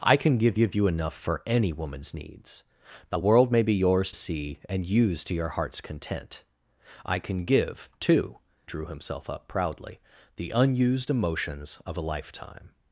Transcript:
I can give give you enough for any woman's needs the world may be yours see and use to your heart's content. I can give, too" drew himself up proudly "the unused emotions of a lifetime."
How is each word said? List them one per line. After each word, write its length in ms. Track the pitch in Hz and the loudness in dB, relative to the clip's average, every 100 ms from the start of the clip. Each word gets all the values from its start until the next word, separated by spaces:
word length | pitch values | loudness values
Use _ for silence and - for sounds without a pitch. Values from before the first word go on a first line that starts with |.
I 160 | - 143 | 4 4
can 200 | 160 123 | 4 4
give 220 | 113 | 4
give 220 | 104 113 | 4 2
you 120 | 101 101 | 4 2
enough 280 | 82 80 | 2 -2
for 280 | - - 82 | -4 -4 -4
any 280 | - 120 101 | 0 2 2
woman's 400 | 78 76 69 71 | -2 -6 -8 -8
needs 500 | 80 - - - - _ _ - - _ | -10 -12 -16 -16 -18 _ _ -20 -20 _
the 100 | 87 | 0
world 340 | 95 117 127 | 6 6 6
may 100 | 117 | 4
be 120 | 107 | 4
yours 380 | 101 92 92 95 | 4 4 4 0
see 460 | - - 80 73 - - | -4 -4 -4 -6 -10 -4
and 160 | 95 | -4
use 380 | 87 107 113 82 | 0 2 2 0
to 100 | - | -4
your 140 | 85 80 | -4 -2
heart's 320 | 85 78 - | -4 -4 -6
content. 640 | - 76 - - - - _ _ _ _ - - | -10 -12 -6 -8 -8 -16 _ _ _ _ -20 -16
I 140 | - 90 | -4 -4
can 260 | - 92 | -2 -4
give, 440 | 90 131 80 - - _ | 2 2 2 -6 -18 _
too" 400 | - 156 - - _ _ | 2 2 2 -10 _ _
drew 220 | - 78 78 | -10 -8 -8
himself 440 | 73 - 69 - | -8 -8 -8 -6
up 180 | 73 - | -10 -4
proudly 520 | 98 87 - - - _ - _ - | -2 -2 -4 -14 -18 _ -20 _ -10
"the 140 | 87 | -2
unused 600 | 117 135 127 123 131 127 | 2 2 4 2 2 0
emotions 680 | 131 90 80 - 71 73 - - | 0 0 0 -4 -8 -12 -12 -8
of 100 | 85 | -6
a 60 | |
lifetime." 680 | 80 76 - - - - - _ _ | -4 -4 -6 -12 -14 -16 -20 _ _